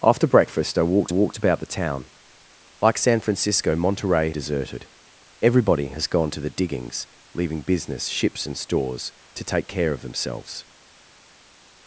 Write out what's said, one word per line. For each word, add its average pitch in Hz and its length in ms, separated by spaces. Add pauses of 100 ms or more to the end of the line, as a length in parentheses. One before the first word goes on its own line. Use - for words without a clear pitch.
After 120 220
breakfast 90 540
I 82 40
walked 90 300
walked 92 300
about 87 240
the 80 60
town. 71 400 (720)
Like 110 160
San 117 240
Francisco, 98 560
Monterey 87 540
deserted. 71 580 (540)
Everybody 101 480
has 73 200
gone 80 220
to 73 100
the 71 80
diggings, 69 580 (260)
leaving 80 280
business, 78 480
ships, - 360
and 69 120
stores, 65 560 (220)
to - 100
take 87 240
care 82 240
of 65 80
themselves. 60 640 (1200)